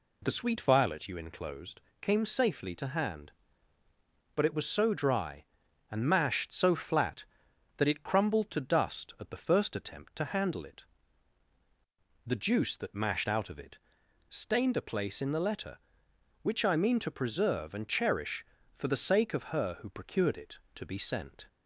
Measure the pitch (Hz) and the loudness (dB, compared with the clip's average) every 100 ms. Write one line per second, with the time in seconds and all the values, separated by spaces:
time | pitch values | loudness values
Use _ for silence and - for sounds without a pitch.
0 | _ _ - - 240 226 - 135 113 78 | _ _ -2 0 -2 0 4 4 4 -2
1 | - 90 82 - 80 71 82 - _ _ | -8 -8 -10 -8 -8 -8 -12 -16 _ _
2 | - 208 220 - 240 - 92 87 139 156 | 0 0 2 2 2 0 -6 -6 -4 -2
3 | 127 78 73 _ _ _ _ _ _ _ | -4 -6 -14 _ _ _ _ _ _ _
4 | _ _ _ - 147 151 - - 220 180 | _ _ _ 0 2 2 0 2 2 2
5 | 139 120 80 71 _ _ _ _ _ 107 | 2 2 -2 -8 _ _ _ _ _ -2
6 | 127 185 139 - - - 185 165 - 156 | 2 4 2 0 -4 2 4 2 2 2
7 | 101 - - _ _ _ _ - 143 151 | 2 -4 -18 _ _ _ _ 0 2 2
8 | - 190 208 220 208 156 139 160 98 - | 2 4 4 2 2 -4 2 2 2 -4
9 | - - - - - 185 208 - - 73 | -12 -14 -12 -10 2 4 4 -4 -8 -14
10 | - - 147 196 196 113 71 - - _ | -16 -6 -4 0 0 -2 -8 -14 -20 _
11 | _ _ _ _ _ _ _ _ _ _ | _ _ _ _ _ _ _ _ _ _
12 | _ _ 113 113 196 233 135 - 95 98 | _ _ -4 -2 2 2 2 -2 -6 -2
13 | 107 98 - 110 104 71 - - _ _ | -2 0 0 0 -2 -10 -14 -18 _ _
14 | _ _ _ - - 247 254 220 - 107 | _ _ _ -8 0 2 2 0 -2 -4
15 | 101 - 139 156 185 208 - - _ _ | -2 -2 -2 0 -2 -4 -8 -14 _ _
16 | _ _ _ _ - 226 208 160 208 240 | _ _ _ _ -4 0 2 4 4 2
17 | 156 - 123 113 208 98 78 104 110 - | -2 -2 -2 2 0 0 -4 -6 -2 0
18 | 233 95 73 - - _ _ _ 131 131 | 2 0 -2 -8 -12 _ _ _ -2 0
19 | - 196 226 139 - 160 101 87 104 - | 4 4 4 -2 -2 -2 -2 -4 -10 -12
20 | - 190 170 - - - _ - - 95 | -4 0 0 0 -12 -18 _ -14 -8 -4
21 | - 110 69 - - _ | -2 -4 -6 -14 -20 _